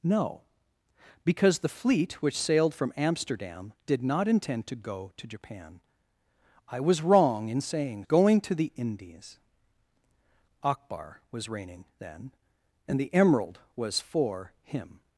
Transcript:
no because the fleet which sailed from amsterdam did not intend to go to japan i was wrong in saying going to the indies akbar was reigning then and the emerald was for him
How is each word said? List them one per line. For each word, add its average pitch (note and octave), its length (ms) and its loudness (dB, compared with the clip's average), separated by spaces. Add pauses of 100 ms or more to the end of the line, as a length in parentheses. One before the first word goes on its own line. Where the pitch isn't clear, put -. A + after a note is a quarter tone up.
no E3+ 380 0 (800)
because F3+ 360 4
the D3+ 100 -4
fleet - 520 0
which D3 160 0
sailed D#3 360 2
from B2+ 240 -4
amsterdam G#2 760 -4 (120)
did C3 160 0
not D3+ 260 0
intend D3+ 400 0
to C3 80 -8
go G2 400 -12
to - 120 -16
japan F2+ 520 -16 (880)
i B2 120 -8
was D#3 220 2
wrong D3+ 460 4
in A#2+ 120 -2
saying C3 460 -6
going G3 400 6
to F#3 140 -4
the D#3 200 -2
indies G2 640 -8 (1200)
akbar F2 600 -6 (100)
was A2+ 180 -10
reigning F#2 360 -12 (140)
then F#2 320 -14 (560)
and C#3 120 -2
the C#3 140 -6
emerald C3+ 460 4 (160)
was A2 240 -4
for G2 540 -4 (100)
him - 380 -12 (160)